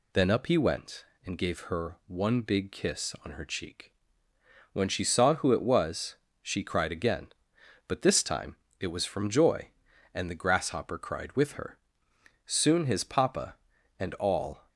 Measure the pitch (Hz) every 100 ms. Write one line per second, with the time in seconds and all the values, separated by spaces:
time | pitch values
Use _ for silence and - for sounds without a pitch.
0 | _ - 92 120 - 170 110 67 - -
1 | - _ - 87 90 85 - 87 85 87
2 | - 90 104 120 110 101 98 - 87 73
3 | - - - 73 - - - - - _
4 | _ _ _ _ _ - _ 101 95 -
5 | 95 - 127 160 135 117 110 120 80 85
6 | - - _ _ - 101 - 95 80 85
7 | 117 95 - _ _ _ - - - 92
8 | 170 - - 65 62 - _ _ 92 87
9 | - 98 104 113 160 - - _ _ _
10 | _ - 90 85 92 90 - 82 - 85
11 | - 73 78 - 143 - - - _ _
12 | _ _ - _ - - 151 170 143 92
13 | - - 131 - - - _ _ _ _
14 | 92 - 101 85 69 71 _